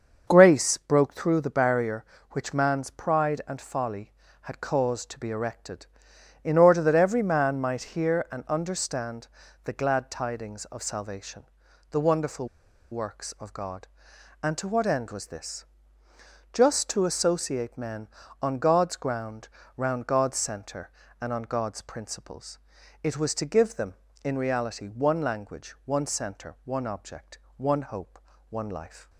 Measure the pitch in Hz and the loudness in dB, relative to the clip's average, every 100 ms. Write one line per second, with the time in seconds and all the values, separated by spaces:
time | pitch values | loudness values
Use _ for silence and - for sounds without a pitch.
0 | _ _ _ 175 185 139 - - - 143 | _ _ _ 12 12 10 2 -4 2 4
1 | 139 - 175 165 139 135 127 123 117 110 | 4 0 0 0 0 2 2 2 0 -6
2 | - - _ 139 - 143 139 139 135 - | -10 -20 _ -8 -4 0 0 0 -6 -8
3 | - 160 151 147 - 135 - 139 123 101 | 0 2 0 -2 -8 -12 -6 -4 -4 -6
4 | 110 _ _ _ - - - 147 123 120 | -12 _ _ _ -16 -12 -2 0 0 -2
5 | - - 113 107 117 - - 90 - _ | -8 -10 -8 -4 -6 -8 -14 -14 -16 _
6 | _ - - _ 160 160 175 175 156 160 | _ -20 -20 _ 0 8 8 8 6 6
7 | 190 240 196 156 135 139 131 127 - 165 | 6 2 2 2 2 0 -2 -4 -6 -2
8 | 160 165 - 127 - 151 170 185 - 135 | 0 0 -2 -10 -4 -4 -2 -6 -4 -4
9 | 117 117 - - - _ - - 139 131 | -6 -10 -16 -20 -20 _ -10 -2 0 0
10 | 123 - 123 117 110 104 - 123 - 107 | -2 -6 -6 -6 -10 -12 -14 -10 -8 -8
11 | 104 98 - - - _ _ _ _ 151 | -8 -10 -12 -18 -20 _ _ _ _ 0
12 | 156 160 151 - 123 _ _ _ _ 117 | 2 2 -2 -6 -10 _ _ _ _ -8
13 | 107 - - - 107 - 98 92 - _ | -8 -8 -16 -14 -14 -10 -8 -10 -16 _
14 | - - - - 156 156 196 226 214 139 | -20 -20 -20 -6 -4 -4 -2 0 0 -2
15 | 113 104 - 80 - - - _ _ _ | -4 -12 -12 -14 -12 -14 -18 _ _ _
16 | _ - - - _ - 262 - - 208 | _ -20 -20 -20 _ 4 4 4 -2 0
17 | 185 - 170 175 - 131 120 - 117 110 | 0 2 0 0 -4 -6 -6 -8 -8 -8
18 | 107 - - - 135 135 160 170 175 - | -12 -20 -20 -6 -4 0 4 4 2 -4
19 | 135 117 110 110 - - - - 131 127 | -6 -4 -8 -14 -20 -20 -20 -4 -2 -2
20 | 123 135 135 - - 104 101 98 87 _ | 0 2 2 -2 -6 -8 -10 -14 -14 _
21 | - _ 120 117 113 120 110 - - 120 | -20 _ -6 -4 -2 -4 -4 -8 -14 -14
22 | 104 - - - - - _ _ - _ | -12 -14 -14 -18 -18 -20 _ _ -20 _
23 | 156 143 151 - 151 220 220 - 101 - | -6 -2 -4 -2 2 4 4 -2 -8 -8
24 | _ _ 143 135 131 127 117 - 101 113 | _ _ -4 -2 0 0 -2 -8 -12 0
25 | 143 165 143 107 101 80 - - - 143 | 0 2 -2 -4 -8 -16 -16 -18 -4 -2
26 | 143 - 110 92 82 - 117 131 120 98 | -2 -6 -6 -8 -16 -16 -8 -6 -4 -8
27 | - 78 _ - _ - 135 147 135 101 | -12 -18 _ -20 _ -6 0 0 -2 -10
28 | 85 - _ - _ 110 107 87 80 - | -12 -20 _ -20 _ -8 -6 -8 -12 -18
29 | - | -20